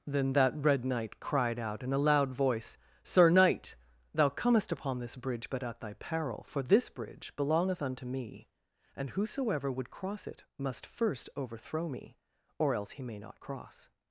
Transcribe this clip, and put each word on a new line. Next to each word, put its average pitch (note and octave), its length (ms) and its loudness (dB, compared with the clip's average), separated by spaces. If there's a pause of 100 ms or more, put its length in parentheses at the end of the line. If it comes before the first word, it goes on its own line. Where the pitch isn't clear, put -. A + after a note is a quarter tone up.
Then C3+ 280 0
that C3 220 6
Red C#3+ 280 2
Knight A#2+ 360 -4
cried A#2+ 400 0
out A2 240 -4
in B2+ 100 -2
a C3+ 40 2
loud C#3+ 340 4
voice,' B2 460 0 (260)
Sir F3 260 8
Knight, F3 460 4 (380)
thou D3+ 160 4
comest A#3 420 2
upon C3+ 280 -4
this A#2+ 160 -8
bridge B2 340 -6
but C3 140 -4
at A#2 180 -6
thy G#2+ 120 -8
peril; D#3 500 -6
for - 200 -4
this F#3+ 260 4
bridge - 460 -10
belongeth E3 460 2
unto C3 240 -4
me, B2 440 -8 (460)
and C3 160 -6
whosoever G3 600 -2
would B2+ 200 -4
cross G3+ 360 -8
it - 180 -12 (120)
must C3+ 280 -4
first - 500 -4
overthrow C#3 520 -6
me - 300 -8 (400)
or D3 160 2
else G#2 180 -2
he - 120 -10
may A2+ 160 -8
not G#2 200 -14
cross.' - 500 -12 (200)